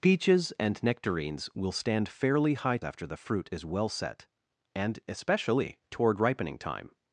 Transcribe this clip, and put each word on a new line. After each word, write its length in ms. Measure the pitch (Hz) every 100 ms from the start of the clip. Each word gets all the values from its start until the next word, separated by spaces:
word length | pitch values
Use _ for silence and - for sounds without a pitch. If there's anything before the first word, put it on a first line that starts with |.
Peaches 500 | 180 190 - 185 165 -
and 240 | 107 101
nectarines 640 | 117 120 107 85 76 76 -
will 180 | - 95
stand 380 | - - 110 107
fairly 460 | - 135 147 151
high 240 | 139 131 120
after 240 | 71 - 78
the 100 | 80
fruit 320 | - 104 -
is 140 | 85
well 240 | 80 92 107
set 380 | - 69 - - _ _ _ _
and 240 | 190 110 107 -
especially 680 | 95 - 214 - 120 85 - _
toward 300 | - 117 101
ripening 380 | 113 131 82 65
time. 320 | - 53 - _ _